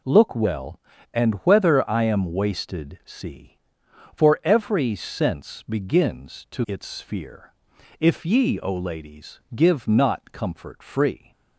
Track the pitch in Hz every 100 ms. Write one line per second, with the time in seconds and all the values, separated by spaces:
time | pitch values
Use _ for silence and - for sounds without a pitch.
0 | 127 165 233 120 107 73 67 85 _ _
1 | _ 120 117 104 - 208 185 143 - 110
2 | 113 101 90 87 104 92 - 87 71 -
3 | - - 85 69 - _ _ _ _ _
4 | - - 151 - 160 226 - 196 127 101
5 | - - 147 73 - - - 107 95 165
6 | 143 64 65 - - - 117 98 - -
7 | - 101 69 57 - _ _ _ - _
8 | 160 - 160 240 220 98 95 90 90 82
9 | 76 76 - - _ 113 170 151 - 110
10 | 135 92 - - 101 85 76 - - 135
11 | 143 - _ _ _